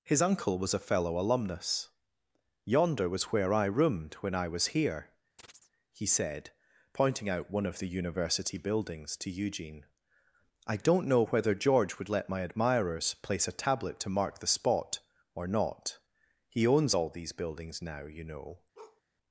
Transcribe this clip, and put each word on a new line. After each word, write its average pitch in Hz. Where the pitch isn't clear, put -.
His 147
uncle 175
was 95
a 101
fellow 87
alumnus. 101
"Yonder 127
was 92
where 98
I 107
roomed 98
when 98
I 90
was 85
here," 104
he -
said, 78
pointing 131
out 90
one 101
of 90
the 95
university 90
buildings 85
to -
Eugene. 87
"I 107
don't 170
know 123
whether 110
George 117
would 98
let 101
my 95
admirers 98
place -
a 90
tablet 120
to -
mark 95
the -
spot, -
or 87
not. 98
He 113
owns 139
all 82
these 85
buildings 82
now, 76
you 78
know." 76